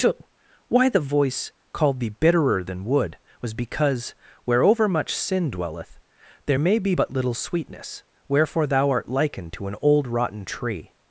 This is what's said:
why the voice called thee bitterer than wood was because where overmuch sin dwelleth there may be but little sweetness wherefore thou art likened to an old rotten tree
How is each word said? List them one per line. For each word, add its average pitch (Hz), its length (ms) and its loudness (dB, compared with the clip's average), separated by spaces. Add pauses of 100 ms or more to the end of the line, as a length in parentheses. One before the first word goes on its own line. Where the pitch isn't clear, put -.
(680)
why 247 220 4
the 196 100 2
voice 143 520 0 (220)
called 139 260 0
thee 120 100 -2
bitterer 135 540 2
than 90 220 -6
wood 110 320 0 (240)
was 110 120 -6
because 123 640 -2 (300)
where 123 180 4
overmuch 196 500 2
sin 180 380 -2
dwelleth 85 480 -6 (480)
there 135 100 2
may 175 220 2
be 190 160 0
but 151 200 0
little 123 220 -2
sweetness - 720 -8 (240)
wherefore 151 400 2
thou 139 240 2
art 123 180 -2
likened 123 440 -4
to 98 140 -8
an 98 140 -6
old 147 260 4
rotten 117 380 -2
tree 107 480 -6 (180)